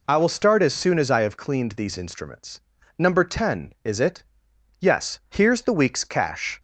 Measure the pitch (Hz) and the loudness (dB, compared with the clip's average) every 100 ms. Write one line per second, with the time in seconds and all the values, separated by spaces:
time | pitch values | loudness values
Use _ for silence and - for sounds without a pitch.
0 | - 151 165 - 208 214 160 - 185 170 | 2 2 2 2 2 4 2 2 0 0
1 | 135 120 107 - - 135 120 101 104 92 | 2 2 2 -4 -6 -4 -4 -6 -6 -6
2 | 87 - 73 58 - - _ _ _ - | -10 -12 -14 -14 -18 -20 _ _ _ 0
3 | 180 180 175 - 220 98 69 _ 110 104 | 2 4 0 0 -2 -2 -8 _ -6 -2
4 | 160 - _ _ _ _ _ _ 180 127 | -2 -2 _ _ _ _ _ _ 0 0
5 | - - _ - 214 247 - 190 131 - | -2 -14 _ 2 2 2 0 2 0 0
6 | - 143 87 78 - - | -4 -4 -4 -6 -10 -10